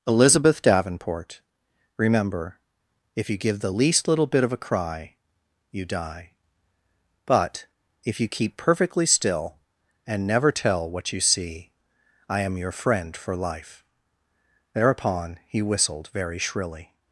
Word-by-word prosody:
"Elizabeth 140 +7 +7
Davenport, 90 -4 0 0.5
remember. 100 -6 0 0.6
If - - -5
you 105 - -2
give 105 0 -2
the 95 - -3
least 130 - +3
little 160 -2 +3
bit 135 -1 +3
of 125 - -4
a 125 - -6
cry, 80 -3 -5 0.6
you 95 -2 -8
die. 85 -1 -9 0.9
But, - - +1 0.4
if - - -4
you 115 - 0
keep 110 0 -4
perfectly 170 0 +1
still, 165 - +3 0.5
and 100 -2 -4
never 120 +8 +4
tell 85 -10 -1
what 90 +1 -6
you 95 - -5
see, 85 -3 +2 0.6
I 100 +1 -1
am 95 -1 -4
your 90 +1 -6
friend 95 -10 -2
for 95 - -6
life." 85 -3 -8 0.9
Thereupon 100 -8 0
he 110 -2 -3
whistled 95 -7 0
very 90 -3 -5
shrilly. 85 -4 -6
95 Hz, 135 wpm, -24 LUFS, 85-115 Hz, 0.9 s, Elizabeth